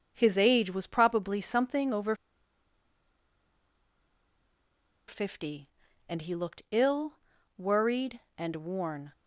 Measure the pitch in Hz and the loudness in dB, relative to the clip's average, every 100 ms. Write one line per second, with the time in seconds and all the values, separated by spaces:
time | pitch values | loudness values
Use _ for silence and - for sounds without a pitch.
0 | _ - 226 190 214 247 190 185 - - | _ 2 4 6 6 6 2 -4 -4 4
1 | 233 233 190 202 - 240 254 285 277 208 | 4 4 -2 -6 -2 0 0 -2 -2 -2
2 | 208 220 _ _ _ _ _ _ _ _ | -2 -4 _ _ _ _ _ _ _ _
3 | _ _ _ _ _ _ _ _ _ _ | _ _ _ _ _ _ _ _ _ _
4 | _ _ _ _ _ _ _ _ _ _ | _ _ _ _ _ _ _ _ _ _
5 | - - 202 - 151 147 143 _ _ _ | -20 -8 -8 -6 -10 -10 -16 _ _ _
6 | - 170 156 175 170 - _ 220 269 285 | -10 -8 -6 -6 -6 -8 _ 2 2 2
7 | 302 _ _ _ _ - 185 208 226 247 | -4 _ _ _ _ -8 0 2 2 0
8 | 262 233 _ - 165 160 160 190 165 147 | -4 -8 _ -8 -6 -6 -6 -4 -4 -6
9 | 143 _ | -12 _